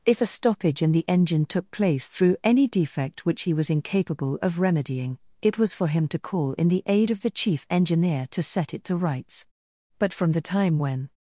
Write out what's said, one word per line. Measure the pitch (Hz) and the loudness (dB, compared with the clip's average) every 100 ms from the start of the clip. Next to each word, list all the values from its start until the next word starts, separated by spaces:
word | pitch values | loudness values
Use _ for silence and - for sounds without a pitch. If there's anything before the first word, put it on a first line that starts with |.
If | - 240 | 2 2
a | |
stoppage | 226 - 240 208 170 143 | 2 2 2 2 0 2
in | 160 | 2
the | 160 - | 2 2
engine | 180 170 160 | 2 2 2
took | 151 185 180 | 0 -4 -6
place | - 196 135 - | -2 0 0 -4
through | - 180 185 | 2 2 2
any | 220 247 269 | 2 2 2
defect | 196 156 - 135 - | 2 0 -2 -6 -4
which | 170 - | -4 -2
he | 185 | -2
was | 156 156 | 0 0
incapable | 151 - 196 180 147 135 143 | -2 0 -2 -2 -4 -4 -2
of | 190 170 | -2 0
remedying, | 185 160 131 131 127 127 - _ | 0 0 -2 -4 -6 -8 -14 _
it | 214 220 | -2 2
was | 220 | -2
for | - | 0
him | 165 160 156 | 0 0 0
to | 165 | -2
call | - 190 139 | -4 -2 -2
in | 135 170 | 0 2
the | 185 - | 2 2
aid | 202 220 | 2 2
of | 214 | 0
the | 233 | -4
chief | - 226 151 - | -2 -2 -2 0
engineer | 180 170 165 175 143 131 | 0 2 2 2 -2 -4
to | - | -2
set | 151 196 151 | 0 0 -2
it | - | -8
to | - | -6
rights. | 175 175 131 - - - _ _ _ _ _ | -2 -2 -4 -6 -8 -8 _ _ _ _ _
But | 196 | -4
from | - 170 | 0 0
the | 160 | 0
time | - 196 190 156 | -2 0 2 0
when | 143 131 135 _ | -2 -4 -8 _